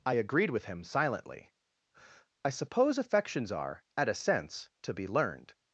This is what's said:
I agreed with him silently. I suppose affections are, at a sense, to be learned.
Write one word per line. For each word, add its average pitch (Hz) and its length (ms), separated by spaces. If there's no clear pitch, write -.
I 127 100
agreed 135 360
with 113 160
him 87 180
silently. 127 680
I 139 40
suppose 247 480
affections 175 540
are, 73 320
at 143 100
a 104 60
sense, - 560
to 120 100
be 95 120
learned. 98 480